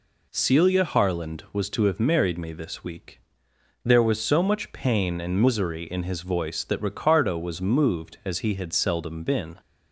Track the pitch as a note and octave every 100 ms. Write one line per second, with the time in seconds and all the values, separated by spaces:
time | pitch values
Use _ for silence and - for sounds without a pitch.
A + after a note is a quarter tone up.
0 | _ _ _ - - C3+ F#3 F#3 F3 B2
1 | G2 E2+ D#2+ D#2+ - G2+ F#2+ - G2+ F#2
2 | A#2+ E3 G2 E2+ E2 D#2+ D#2+ - F2+ E2
3 | - - _ _ _ _ _ _ A#2 B2
4 | A2+ G#2+ - D3+ G3 G#3 - - C3 G#2+
5 | F#2 F2 F2 F#2 B2+ A2+ F2+ D#2+ E2+ F2+
6 | F2+ F2 F2 F2 D#2+ - - G2+ G#2 -
7 | D#3 D#3+ A2+ E2+ F2 E2 F#2 C3+ C#3 E2+
8 | D#2+ - F#2+ F2 A2 F#2+ F2 - G#2 E2+
9 | D#2+ E2 E2 C3+ D#2+ E2+ _ _ _